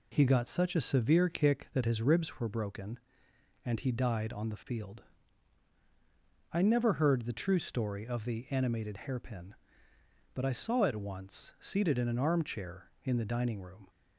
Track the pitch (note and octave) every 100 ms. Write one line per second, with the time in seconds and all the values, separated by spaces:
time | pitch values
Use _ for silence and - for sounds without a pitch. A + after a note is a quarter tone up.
0 | _ - C3 C3 A#2+ - F3+ - - C3
1 | A2+ E3+ F3+ - D3 C#3+ - C3+ A#2 A2
2 | A#2 E3+ D#3+ - A2+ A2+ G#2 G#2 G2 B2
3 | _ _ _ _ _ _ A#2+ A#2 C3 A#2+
4 | B2+ A2+ A2 A#2 A2 A2+ - A#2 G2 A2
5 | - _ _ _ _ _ _ _ _ _
6 | _ _ _ _ _ E3+ G3+ A#3 A3+ C#3
7 | D3+ C3 A2+ A#2 - F#3 - B2 G#2 G2+
8 | A2+ A#2+ A2+ A2+ B2+ C3+ B2+ A#2 G#2+ F#2+
9 | - B2+ - G2 F#2 - _ _ _ _
10 | _ _ _ - C3+ B2+ - B3 F3+ G#2+
11 | G2+ F#2+ F#2+ - - _ - G3 F3+ B2
12 | A#2+ A#2 C#3+ E3+ D3 - F2+ F2 - _
13 | C3 B2 G#2+ A#2+ B2 G#2 F2+ F#2+ G#2 _
14 | _